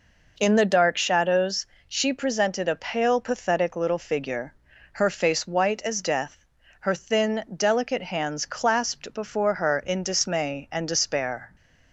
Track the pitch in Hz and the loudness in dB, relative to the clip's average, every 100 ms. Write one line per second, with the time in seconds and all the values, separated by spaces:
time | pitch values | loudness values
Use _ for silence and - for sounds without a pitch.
0 | _ _ _ _ 208 214 208 185 175 - | _ _ _ _ 4 6 6 6 4 4
1 | - 175 175 180 190 190 - _ _ - | 2 2 4 2 2 -4 -8 _ _ -2
2 | 269 269 269 220 196 190 175 156 - 233 | -2 0 -2 2 0 0 -2 -4 -4 0
3 | 233 247 240 247 - 175 175 170 170 175 | 2 2 -2 -4 -2 0 0 0 -2 -2
4 | - 147 135 123 135 _ _ - - - | -2 -4 -2 -6 -8 _ _ -20 -20 0
5 | 202 - 170 160 - 175 190 214 226 214 | 0 2 0 0 -2 0 2 0 -4 -4
6 | 180 139 143 - _ _ _ _ 196 185 | -2 -2 -4 -12 _ _ _ _ -4 -4
7 | - 220 214 220 - 175 208 226 240 262 | 0 0 2 -2 -6 -2 2 2 0 -6
8 | 185 175 151 151 - - 233 226 240 - | -4 -4 -4 -6 -8 -2 0 2 -2 -8
9 | - - 214 214 208 196 160 143 - 190 | -10 -10 -6 0 0 2 0 0 -2 -4
10 | 185 185 - 165 147 143 143 165 160 165 | -2 -2 -2 -2 -2 -6 -8 -6 -4 -2
11 | - 143 127 123 - _ _ _ _ | -2 -2 -4 -8 -12 _ _ _ _